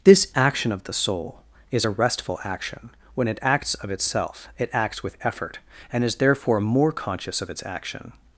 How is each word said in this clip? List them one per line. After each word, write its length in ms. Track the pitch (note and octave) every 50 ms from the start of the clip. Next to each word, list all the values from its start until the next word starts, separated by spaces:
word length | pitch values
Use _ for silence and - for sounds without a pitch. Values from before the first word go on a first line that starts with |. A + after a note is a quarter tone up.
| _
This 260 | G3 G3 F#3 - - -
action 360 | C#3 C3 C#3+ - - - A#2+
of 140 | G#2 F#2 -
the 80 | - F#2+
soul 480 | - - - G2 F2 E2 - - - - - _ - - _
is 160 | - A#2 G#2
a 60 | A2
restful 500 | G2+ G2 A#2 B2 - - - - F2+ - -
action. 460 | G2+ - - - - - - - B2 - - - - -
When 120 | - B2
it 120 | A2 A2 - -
acts 320 | C3 C3+ C#3+ - - -
of 160 | - - G2+
itself, 560 | G2 - - - - A2 F2 - - - - - -
it 120 | - B2 -
acts 320 | - A#2+ A2 G#2 - - -
with 140 | F#2 - - -
effort; 360 | A#2+ - - - E2 - - _ - - - - -
and 140 | - A#2+ A#2+
is 120 | A#2 G#2+
therefore 440 | - C3+ C3+ C#3 - - B2+ A2+ G#2
more 320 | G#2 A2 A#2 C3 D3 D#3 D3+
conscious 480 | - - G#2 F#2 F2+ - - - -
of 100 | G2 F2+
its 140 | F2+ - -
action. 480 | G2+ F#2 - - - - - - A#2+ - - _ - _